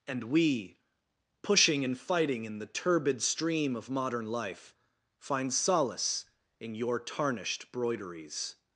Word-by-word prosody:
And 125 -4 -5
we, 135 - +2 0.6
pushing 165 -8 +6
and 130 0 -2
fighting 145 -9 0
in 105 -1 -9
the 110 - -8
turbid 145 - +1
stream 155 +1 +1
Of 110 +1 -9
modern 130 -3 -2
life, 115 +2 -6 0.4
find 135 -2 -2
solace - - +2 0.3
in 115 -1 -9
your 120 +1 -1
tarnished 120 +1 -3
broideries. 100 -11 -5
125 Hz, 125 wpm, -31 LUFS, 115-145 Hz, 0.6 s, pushing